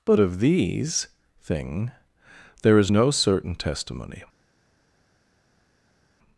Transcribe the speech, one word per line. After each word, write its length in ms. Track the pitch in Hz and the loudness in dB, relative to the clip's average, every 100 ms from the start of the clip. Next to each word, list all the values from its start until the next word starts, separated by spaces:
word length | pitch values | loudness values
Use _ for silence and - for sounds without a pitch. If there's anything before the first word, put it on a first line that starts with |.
But 140 | - 104 | 2 4
of 200 | 95 90 | 2 2
these 680 | 127 180 90 101 143 - - _ _ _ | 2 2 0 -2 -4 -6 -8 _ _ _
thing 500 | - 80 64 76 120 - _ _ _ - - - | -6 -6 -4 -6 -8 -10 _ _ _ -20 -20 0
there 140 | 113 107 | 4 4
is 140 | 98 | 4
no 220 | 104 131 | 2 2
certain 440 | 143 - 95 90 | 0 0 -2 -4
testimony. 680 | 87 - 71 - 64 53 92 - _ _ _ _ _ _ _ _ _ _ _ _ _ _ _ _ _ _ _ _ | -8 -8 -8 -10 -12 -14 -18 -20 _ _ _ _ _ _ _ _ _ _ _ _ _ _ _ _ _ _ _ _